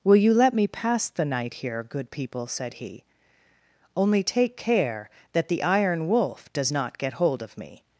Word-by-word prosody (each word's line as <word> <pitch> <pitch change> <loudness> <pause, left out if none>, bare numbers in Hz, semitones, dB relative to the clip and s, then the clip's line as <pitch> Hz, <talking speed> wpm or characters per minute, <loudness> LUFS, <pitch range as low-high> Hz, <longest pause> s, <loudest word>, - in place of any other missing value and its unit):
Will 200 +1 +8
you 215 +2 +6
let 250 +2 +6
me 215 -2 +3
pass 230 +2 -1
the 165 - -2
night 125 -4 -3
here, 115 -3 -6
good 130 +1 -8
people?" 125 -4 -7
said 125 -2 -7
he;" - - -13 0.9
only 200 +1 +3
take 245 +4 +1
care 115 - 0 0.2
that 165 0 0
the 170 - -1
Iron 180 -4 +2
Wolf 225 +1 0
does 140 -1 0
not 140 -4 -3
get 135 -1 -4
hold 140 -9 0
of 110 - -13
me - - -15
165 Hz, 190 wpm, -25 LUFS, 125-210 Hz, 0.9 s, Will